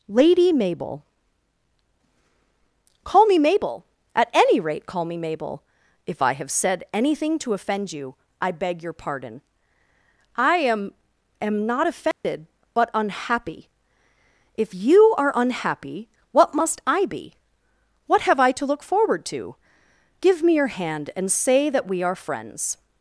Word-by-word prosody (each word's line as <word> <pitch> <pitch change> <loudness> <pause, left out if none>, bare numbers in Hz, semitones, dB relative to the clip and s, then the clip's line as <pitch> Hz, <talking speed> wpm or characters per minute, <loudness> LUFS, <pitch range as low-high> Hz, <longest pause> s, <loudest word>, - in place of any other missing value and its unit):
"Lady 350 - +6
Mabel." 175 - -3 2.0
"Call 410 +4 +6
me 385 -3 +5
Mabel. 320 +7 +1 0.3
At - - +2
any 465 -9 +5
rate 155 -1 -6
call 175 -2 -5
me 170 +1 -8
Mabel. 160 -2 -8 0.4
If - - -5
I - - +3
have - - -11
said 190 +4 0
anything 305 +8 -1
to 255 -7 -4
offend 200 -2 -5
you 140 -3 -12 0.3
I 185 - 0
beg 175 -1 -5
your 170 -1 -9
pardon." 135 -5 -10 0.9
"I 335 - +4
am 230 - -1 0.5
am 210 0 -2
not 295 +8 0
offended 320 - -5 0.3
but 235 0 +1
unhappy." 220 +3 -4 0.8
"If 220 -3 -4
you 385 - +7
are 280 -1 +1
unhappy, 235 - -3 0.2
what 310 +6 +5
must 320 +2 -1
I 370 +2 +2
be? - - -13 0.7
What 395 +5 +3
have 340 -6 +3
I 255 -1 +6
to 280 +1 -5
look 290 +1 -3
forward 420 +4 0
to? - - -9 0.7
Give 360 -2 +3
me 340 0 +5
your 280 -7 +1
hand, 155 -5 -6
and 190 0 0
say 270 +3 +3
that 270 -8 -1
we 185 -2 -4
are 180 +1 -1
friends." - - -6
235 Hz, 145 wpm, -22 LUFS, -, 2.0 s, you